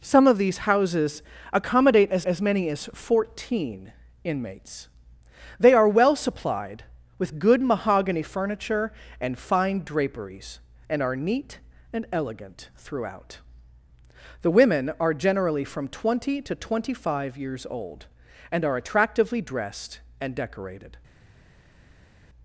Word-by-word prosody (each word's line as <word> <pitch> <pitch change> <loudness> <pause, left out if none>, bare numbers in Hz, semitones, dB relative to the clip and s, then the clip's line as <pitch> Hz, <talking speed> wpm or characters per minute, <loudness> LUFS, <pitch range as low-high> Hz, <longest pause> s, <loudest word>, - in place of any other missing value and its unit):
Some 270 -1 +7
of 250 -6 +6
these 190 -3 0
houses 175 -7 +1 0.3
accommodate 215 +2 +5
as 185 -1 -1
as 180 +2 -1
many 200 -5 +1
as 145 0 -7
fourteen 220 - -3 0.3
inmates. 95 - -8 0.7
They 245 +2 +9
are 220 -3 +7
well 245 +7 +6
supplied 250 -2 -5 0.3
with 165 -5 -5
good 235 - +6
mahogany 195 -8 +2
furniture 210 +4 -4 0.3
and 125 0 -4
fine 190 +4 0
draperies, 100 - -6 0.3
and 150 -3 -1
are 130 0 -1
neat 215 - -5 0.3
and 230 -1 -5
elegant 110 - -7
throughout. - - -10 1.0
The 170 - +2
women 160 - +5
are 165 0 +2
generally 170 -4 0
from 140 -1 -8
twenty 245 - -2
to - - -6
twenty 225 +3 -4
five 140 - -5
years 130 -2 -9
old, - - -11 0.5
and 170 0 0
are 140 -4 0
attractively 215 - +1
dressed 130 - -8 0.2
and 130 - -5
decorated. 95 - -10
185 Hz, 120 wpm, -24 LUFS, 140-220 Hz, 1.0 s, They